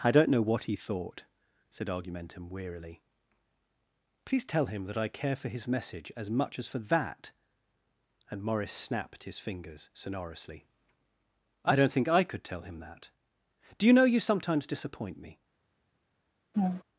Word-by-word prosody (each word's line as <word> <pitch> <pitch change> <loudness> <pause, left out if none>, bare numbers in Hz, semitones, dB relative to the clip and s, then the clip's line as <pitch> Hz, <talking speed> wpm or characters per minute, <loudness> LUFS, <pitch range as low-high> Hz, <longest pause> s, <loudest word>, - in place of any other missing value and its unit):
"I 120 - +6
don't 150 +3 +8
know 125 -4 +5
what 110 +1 +1
he 105 - -2
thought," 95 -4 -7 0.4
said - - -8
Argumentum 90 -1 -7
wearily. 85 -3 -10 1.2
"Please 265 -2 +1
tell 160 -3 +1
him 105 -5 -6
that 105 +3 -7
I 110 0 +1
care 140 +5 -2
for 135 - -7
his 125 -2 -8
message 125 -1 -4
as 110 -4 -7
much 125 +7 -1
as 125 - -6
for 130 - -5
that!" 150 +9 -1 1.0
And 100 - -7
Morris 110 -1 -2
snapped - - -4
his - - -7
fingers 80 -4 -10
sonorously. 90 -4 -9 1.0
"I - - +5
don't 140 -1 +6
think 130 -3 +2
I 175 +3 +7
could - - -9
tell 90 -2 -8
him 85 -2 -13
that." 85 +1 -16 0.7
"Do 205 - +2
you 245 - +11
know 260 +1 +11
you 240 -2 +6
sometimes 170 -9 +1
disappoint - - -7
me?" - - -18
110 Hz, 155 wpm, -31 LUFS, 90-140 Hz, 1.2 s, you